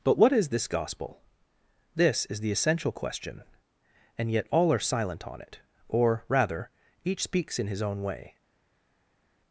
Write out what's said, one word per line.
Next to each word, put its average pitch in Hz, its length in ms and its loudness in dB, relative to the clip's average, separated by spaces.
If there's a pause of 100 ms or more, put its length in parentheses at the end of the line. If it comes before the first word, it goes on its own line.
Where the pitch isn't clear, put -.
But 131 140 4
what 240 160 8
is 196 160 2
this 120 180 -2
Gospel? - 540 -6 (720)
This 160 340 2
is 107 120 -8
the 107 120 -2
essential 156 400 0
question; - 520 -10 (720)
and 113 140 -2
yet 110 180 0
all 165 240 4
are 110 60 2
silent 104 480 -4
on 62 140 -12
it, - 200 -18 (260)
or, 113 400 2
rather, 101 440 0 (340)
each - 180 -2
speaks - 380 -2
in 104 80 -2
his 101 160 -4
own 101 180 -4
way. 95 360 -8 (1160)